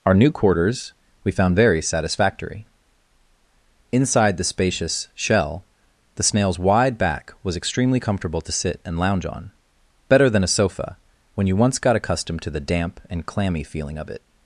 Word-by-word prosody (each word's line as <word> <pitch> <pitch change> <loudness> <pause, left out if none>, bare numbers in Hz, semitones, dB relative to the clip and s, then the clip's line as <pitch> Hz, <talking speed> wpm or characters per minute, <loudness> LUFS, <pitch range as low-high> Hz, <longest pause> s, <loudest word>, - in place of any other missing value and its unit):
Our 95 -1 +5
new 125 +10 +7
quarters 100 - 0 0.3
we - - 0
found 90 -2 +2
very 110 -6 +5
satisfactory. 105 +5 -2 1.3
Inside 115 -6 +3
the 90 - -4
spacious 90 -4 -2
shell, - - 0 0.5
the - - -6
snail's 100 -4 +3
wide 110 +7 +3
back 80 - -3
was - - -4
extremely 125 0 0
comfortable 95 -7 -4
to - - -13
sit - - -2
and 85 -2 -7
lounge 90 -1 -1
on, - - -12 0.6
better 135 +1 +7
than 105 -6 +2
a 90 +1 +3
sofa, 95 -1 -1 0.4
when 100 - 0
you 95 0 +1
once 125 +5 +3
got - - +2
accustomed 80 0 -3
to - - -7
the 75 - -6
damp 85 +5 -4
and 85 -3 -8
clammy 95 -7 -3
feeling 75 +1 -9
of 75 - -11
it. - - -13
95 Hz, 165 wpm, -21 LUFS, 85-110 Hz, 1.3 s, new